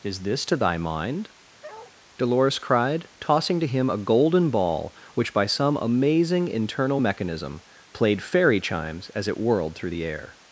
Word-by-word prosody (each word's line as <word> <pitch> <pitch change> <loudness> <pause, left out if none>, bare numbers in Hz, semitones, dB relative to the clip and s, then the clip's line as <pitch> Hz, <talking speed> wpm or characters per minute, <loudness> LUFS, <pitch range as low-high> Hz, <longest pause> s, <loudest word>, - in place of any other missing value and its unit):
"Is 95 -2 -6
this 100 +2 -2
to - - +2
thy 85 -1 +1
mind?" 85 - -5 0.9
Dolores 130 +2 +2
cried, 135 +7 0
tossing 155 +3 +2
to 160 -6 -2
him 130 0 +1
a 100 - -1
golden 150 - +4
ball 90 -8 -1 0.2
which - - -1
by 100 -1 +2
some 140 +7 +2
amazing 160 +10 +2
internal 130 +3 -1
mechanism 100 -9 -3 0.3
played 105 -4 +1
fairy 180 - +4
chimes 85 0 -6
as 105 -1 -5
it - - -3
whirled 110 -8 0
through 90 - -7
the 85 -1 -5
air. 75 -2 -9
115 Hz, 160 wpm, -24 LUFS, 95-145 Hz, 0.9 s, golden